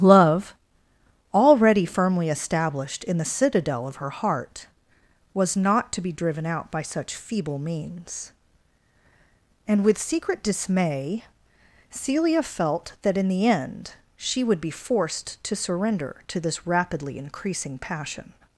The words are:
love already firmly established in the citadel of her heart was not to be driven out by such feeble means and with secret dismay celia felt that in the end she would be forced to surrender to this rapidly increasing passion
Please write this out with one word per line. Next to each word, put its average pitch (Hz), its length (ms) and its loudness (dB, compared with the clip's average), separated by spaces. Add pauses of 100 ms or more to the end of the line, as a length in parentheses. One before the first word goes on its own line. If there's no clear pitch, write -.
love 185 540 8 (760)
already 220 540 6
firmly 185 420 0
established 147 760 -4
in 175 160 -2
the 160 60 -2
citadel 151 640 0
of 139 100 -12
her 143 120 -8
heart - 560 -4 (680)
was 190 220 0
not 202 360 2
to - 100 -6
be 180 100 -4
driven 160 340 -4
out 165 260 -6
by 156 100 -4
such - 340 -8
feeble 151 440 -6
means 170 720 -8 (1400)
and 208 180 2
with 214 140 6
secret - 420 -4
dismay 180 840 -2 (680)
celia 320 500 0
felt 170 520 -4 (100)
that 196 140 2
in 190 100 0
the 185 200 2
end 156 460 -2 (240)
she - 260 -4
would 220 160 2
be 156 120 -6
forced - 720 -4
to - 120 -4
surrender 185 720 -4
to - 120 -6
this 160 260 -4
rapidly 170 540 -2
increasing 143 600 -8
passion - 560 -10 (240)